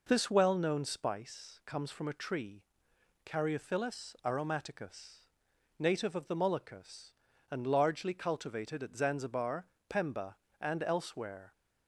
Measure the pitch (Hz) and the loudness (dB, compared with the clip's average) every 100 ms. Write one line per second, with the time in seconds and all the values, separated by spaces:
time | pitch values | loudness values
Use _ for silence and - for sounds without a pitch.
0 | - 247 - 202 185 185 165 147 143 - | 4 2 6 6 8 6 2 0 -2 -2
1 | 123 104 117 - - - - - 110 - | -2 -2 -6 -14 -16 -18 -6 -4 -4 -4
2 | 151 143 - 175 104 101 _ _ _ _ | -6 -6 -4 -4 -4 -12 _ _ _ _
3 | _ _ - 160 156 151 - 185 240 - | _ _ -4 0 2 0 -2 -2 -2 -6
4 | - - 123 131 156 156 - - 101 - | -14 -2 0 0 0 -2 -4 -12 -12 -12
5 | - - _ _ _ _ _ _ 160 185 | -18 -20 _ _ _ _ _ _ 2 2
6 | 208 170 151 170 190 170 - 98 - - | 0 -4 -4 0 2 2 -4 -18 -16 -18
7 | - _ _ _ _ 135 123 139 151 160 | -20 _ _ _ _ -4 4 6 6 2
8 | 190 180 180 156 147 113 107 156 120 113 | -6 -2 -2 -2 -2 -6 -4 -6 -8 0
9 | 143 143 123 127 120 151 - _ _ 202 | 0 0 -2 -2 -2 -4 -8 _ _ -2
10 | 165 107 95 - _ _ 151 165 - 170 | 0 -2 -6 -12 _ _ -4 -2 0 0
11 | - - 107 98 95 _ _ _ | -2 -8 -8 -8 -14 _ _ _